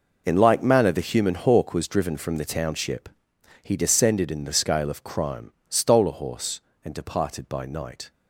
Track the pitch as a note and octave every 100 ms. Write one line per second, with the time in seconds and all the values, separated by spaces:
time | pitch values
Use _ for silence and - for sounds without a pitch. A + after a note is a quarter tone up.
0 | _ _ - E2+ A2+ A2+ B2+ C3 G#2+ E2+
1 | - A2+ G2 F2+ - A#2 - F2 - G2+
2 | F2 D2+ - D#2+ D2+ E2 D#2+ D#2 - B1+
3 | - _ _ _ _ _ - G2+ E2+ -
4 | A2+ G#2+ D#2+ D2+ C#2+ D#2 - D#2 D2 C#2+
5 | - - D2+ B1 A1+ _ _ - - A#2
6 | F#2 - C2+ B1 - - _ _ D#2+ D2+
7 | C#2+ F2+ D2+ - C2 C#2 C2 D2+ C2 -
8 | - _